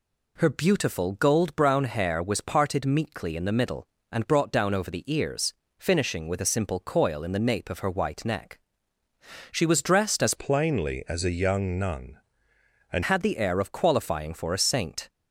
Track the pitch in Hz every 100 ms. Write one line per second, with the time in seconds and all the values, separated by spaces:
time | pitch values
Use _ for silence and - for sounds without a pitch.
0 | _ _ _ - 165 - 160 208 131 -
1 | 90 98 143 156 180 - 143 135 135 113
2 | 90 80 90 101 - 151 147 143 135 143
3 | - - 90 80 92 113 120 67 - _
4 | _ 113 113 147 135 123 101 98 87 85
5 | - 156 82 60 - _ _ _ - 175
6 | 123 87 80 90 98 117 104 92 - 175
7 | 117 73 85 98 120 101 - 92 98 90
8 | 78 76 113 98 - - _ _ _ _
9 | _ _ - - - - 165 156 - 190
10 | 214 - 120 - - 139 160 127 73 65
11 | - 85 92 87 92 98 95 90 95 71
12 | 64 65 _ _ _ _ _ _ _ 110
13 | - 190 214 170 98 90 98 - 175 135
14 | - 78 76 80 82 90 - 131 82 -
15 | - _ _